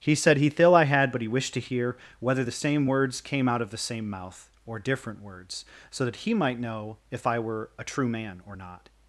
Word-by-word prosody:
He 150 +1 +3
said 155 -1 +6
he 150 +2 +4
thill 170 +4 +7
I 170 -2 +9
had, 140 -2 +4
but 125 -2 -4
he 115 - -4
wished 130 +4 -2
to 125 - -2
hear 125 -1 -3 0.2
"whether 130 +2 0
the 120 -2 -3
same 145 +2 0
words 135 -1 0
came 135 -3 0
out 120 0 0
of 105 - -8
the 110 - -11
same 110 -2 -5
mouth, 95 -1 -13 0.2
or 115 -1 -9
different 115 -3 -5
words," 90 -3 -12 0.3
so 130 - -3
that 120 - -5
he 230 +2 -2
might 130 - 0
know 110 -2 -8
if 125 0 -9
I 120 -1 +2
were 110 -1 -6
a - - -10
true 130 -4 -2
man 110 -6 -7
or 100 -1 -16
not. 90 -1 -18
120 Hz, 245 wpm, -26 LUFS, 110-135 Hz, 0.3 s, I